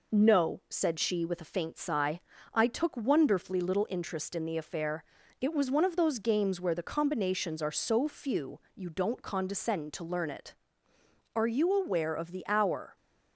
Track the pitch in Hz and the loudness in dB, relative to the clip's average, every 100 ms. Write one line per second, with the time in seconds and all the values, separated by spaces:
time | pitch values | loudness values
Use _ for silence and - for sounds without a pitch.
0 | _ 208 214 202 160 185 _ - 175 165 | _ 4 6 6 4 -4 _ -2 -2 0
1 | - 175 165 170 160 190 160 - - 151 | -2 -2 -2 -4 -4 -4 -4 -6 -4 0
2 | 147 165 _ - - - 240 - 330 - | 0 -4 _ -20 -4 0 2 2 -2 0
3 | 220 302 294 185 - 185 175 190 202 180 | 2 4 6 2 0 -2 0 0 0 -2
4 | 170 156 - 170 160 160 156 160 151 156 | -4 -6 -6 -4 -2 -4 -4 -4 -2 -4
5 | _ - - _ 269 320 262 285 370 330 | _ -20 -20 _ -2 0 0 2 2 2
6 | 320 247 226 214 196 175 180 165 - - | 0 0 0 2 2 0 -2 -2 -2 0
7 | 294 254 185 185 - 156 151 - - 226 | 0 0 0 0 -4 -4 -4 -4 0 0
8 | 294 - 285 196 131 - _ - 180 160 | 0 -4 -4 -2 -4 -10 _ -10 -8 -2
9 | 190 254 - 190 190 196 - 190 147 - | -2 -2 -4 -4 -2 -4 -2 -2 -4 -8
10 | 165 180 160 131 - - _ _ _ _ | -6 -2 -4 -6 -14 -20 _ _ _ _
11 | _ _ _ 226 226 233 349 392 339 175 | _ _ _ 0 0 2 2 2 2 0
12 | 160 160 170 185 - 208 202 135 87 - | 0 -2 -6 -8 0 2 2 0 -6 -18
13 | _ _ _ | _ _ _